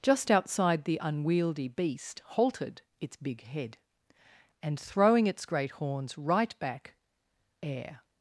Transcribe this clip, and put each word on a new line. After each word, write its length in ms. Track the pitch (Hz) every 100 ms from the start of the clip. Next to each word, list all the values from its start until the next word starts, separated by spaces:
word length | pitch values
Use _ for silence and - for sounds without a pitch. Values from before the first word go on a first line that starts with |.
Just 300 | - 269 -
outside 540 | 202 - - 180 165
the 140 | 147 160
unwieldy 640 | 160 151 151 175 170 151 131
beast 520 | 120 175 120 - -
halted 600 | - - 247 - - - _ _
its 160 | 147 -
big 240 | 139 113
head, 360 | 110 151 120 - _ _ _ _ _ - _ _
and, 160 | 151 147
throwing 480 | - 196 208 233 214
its 160 | 185
great 280 | - 160 139
horns 460 | - 143 139 135 -
right 400 | 147 185 226 -
back, 360 | 143 117 - _ _ _ _ _ _ _
air. 400 | 151 131 - 131 _ _